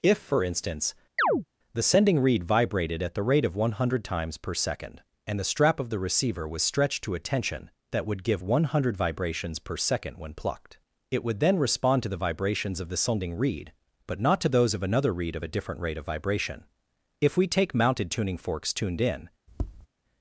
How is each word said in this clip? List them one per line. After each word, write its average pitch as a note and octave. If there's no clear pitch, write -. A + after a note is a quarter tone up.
If, G3+
for B2+
instance, F2
the A2+
sending F#3+
reed B2
vibrated F2+
at E2+
the G2+
rate C3
of F2+
one A2
hundred B2
times E2
per -
second -
and G#2
the F#2+
strap D3+
of A#2+
the A2
receiver F#2
was D#2+
stretched -
to F#2+
a E2+
tension -
that G2
would G2+
give F2+
one A#2
hundred B2+
vibrations E2+
per -
second -
when D#2
plucked, -
it B2+
would A2+
then F3
respond C3
to G2+
the F#2
vibrations F#2+
of E2+
the F2+
sending F#2
reed G2
but E2+
not D3
to E3
those B2
of F#2
another A2+
reed E2+
of D#2
a D#2+
different E2+
rate D#2+
of D2+
vibration. D#2
If C#3+
we F#3
take F#3+
mounted A#2
tuning F#2+
forks -
tuned F2+
in D#2+